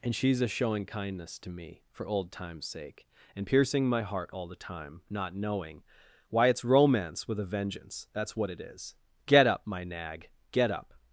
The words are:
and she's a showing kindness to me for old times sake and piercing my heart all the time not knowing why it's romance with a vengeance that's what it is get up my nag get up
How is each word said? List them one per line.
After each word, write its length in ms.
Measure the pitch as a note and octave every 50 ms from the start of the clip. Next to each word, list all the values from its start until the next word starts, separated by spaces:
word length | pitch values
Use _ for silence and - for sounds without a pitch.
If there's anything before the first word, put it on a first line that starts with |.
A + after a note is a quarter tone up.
| -
and 120 | B2 A2+
she's 260 | - - C3+ C3 B2
a 60 | B2
showing 380 | A2 - - B2 A2+ G#2+ G#2 G2
kindness 520 | - - G#2+ G2 G2+ F#2+ F2+ E2 - - -
to 100 | - F#2
me 340 | F2 F2 E2+ D#2 - - _ _
for 140 | _ - G2
old 260 | E2 G#2+ G2+ F#2 F2
times 360 | - - F#2 E2+ E2 D#2 -
sake 400 | - - E2 D2+ C#2+ - - - _ _ _ - _ _
and 120 | G2 G2+
piercing 420 | - B2+ C3+ C#3 B2+ - C#3 C3+
my 160 | B2+ B2 A#2 A2
heart 260 | F#2 G2+ F#2 F2 -
all 160 | - F#2+ F2+
the 80 | E2+ F2+
time 460 | _ - - F2+ E2 D2+ C#2+ D2+ E2+ _ _
not 260 | G2+ G#2 F#2+ F2 F#2
knowing 480 | G2 G#2 G#2 G#2 G2 E2 D#2+ D#2 D2+ _ _ - - - _ _ _ _ _
why 180 | A2 A2+ A#2+
it's 160 | B2+ B2 - -
romance 640 | A#2+ C3 C#3 D3 C#3+ B2+ G#2+ F2+ E2 F2+ - -
with 120 | - A2 G2+
a 60 | G2+
vengeance 600 | F2+ G2 G2+ G2+ G2+ F2+ D#2 D#2 G2 - - - _ _
that's 240 | G#2+ G#2+ - -
what 140 | A2 G#2+ F#2
it 100 | F2+ E2
is 340 | E2+ - - - - - - _ _ _ _ _ _
get 220 | - C#3+ C#3+ C3+
up 160 | A#2 F#2+ - _
my 180 | G#2 F#2+ F2+ F2+
nag 460 | F2 F2 E2+ E2 D#2+ D#2 D#2+ - - - _ _ _
get 200 | - B2 B2 G#2+
up 220 | F2+ - - - - - _ _